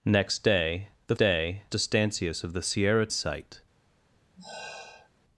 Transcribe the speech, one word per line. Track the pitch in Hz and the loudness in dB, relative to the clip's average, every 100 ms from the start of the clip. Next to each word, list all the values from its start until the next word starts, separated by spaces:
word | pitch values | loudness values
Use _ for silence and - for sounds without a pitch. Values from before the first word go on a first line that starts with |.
Next | - 101 95 - | 4 2 2 0
day, | 117 95 80 87 101 _ | 2 4 2 -2 -8 _
the | - 117 | -6 2
day | 107 85 82 98 - | 4 4 0 -6 -6
ESTANCIAS | 107 - 110 107 - 87 80 | -6 0 2 2 0 -4 -4
of | 90 | -6
the | 87 | -6
Sierra | - 104 98 110 107 | -4 0 2 2 0
Sight. | - 85 71 - - _ _ _ _ _ _ _ - - - 1077 1077 - 1077 _ _ _ | -4 -6 -6 -12 -20 _ _ _ _ _ _ _ -20 -18 -16 -14 -16 -18 -20 _ _ _